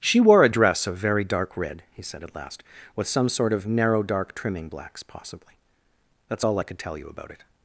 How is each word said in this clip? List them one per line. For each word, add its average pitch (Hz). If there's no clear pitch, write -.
"She -
wore 214
a 127
dress 110
of 90
very 104
dark 92
red," 82
he -
said 80
at 78
last, 69
"with 101
some 127
sort 113
of 101
narrow 113
dark 98
trimming 85
blacks, -
possibly. -
That's 113
all 107
I 90
could 90
tell 80
you 69
about -
it." -